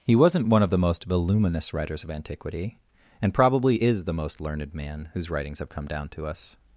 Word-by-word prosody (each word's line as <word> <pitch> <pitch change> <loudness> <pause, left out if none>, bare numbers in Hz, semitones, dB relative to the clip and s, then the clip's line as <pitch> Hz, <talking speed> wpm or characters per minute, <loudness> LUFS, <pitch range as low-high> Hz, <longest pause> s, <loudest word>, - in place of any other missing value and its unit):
He 120 - +5
wasn't 165 -2 +6
one 110 -2 +6
of 100 - +1
the 95 - +2
most 85 -1 +1
voluminous 90 -1 +1
writers 75 -1 -4
of 80 - -11
antiquity, 75 -1 -8 0.4
and 95 -2 +1
probably 130 -1 +5
is 115 -6 +3
the 85 - -3
most 80 0 -5
learned 75 -1 -7
man 75 +1 -9
whose 85 -2 -6
writings 75 -2 -5
have - - -8
come 75 -1 -9
down 75 0 -6
to 80 -2 -10
us. 75 +3 -9
85 Hz, 215 wpm, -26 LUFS, 75-105 Hz, 0.4 s, wasn't